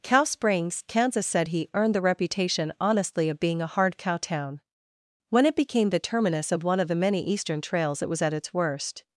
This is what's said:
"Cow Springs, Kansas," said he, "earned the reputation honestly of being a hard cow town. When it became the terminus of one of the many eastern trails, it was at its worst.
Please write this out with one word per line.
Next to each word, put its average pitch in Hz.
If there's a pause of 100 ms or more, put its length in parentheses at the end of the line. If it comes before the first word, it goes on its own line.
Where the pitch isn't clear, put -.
"Cow 262
Springs, 185
Kansas," 233
said 165
he, 165
"earned 214
the 196
reputation 180
honestly 190
of 151
being 170
a 165
hard 190
cow 175
town. 147 (680)
When 254
it 302
became 233
the 175
terminus 180
of 165
one 180
of 170
the 170
many 185
eastern 175
trails, 156
it -
was 165
at 156
its -
worst. 160 (140)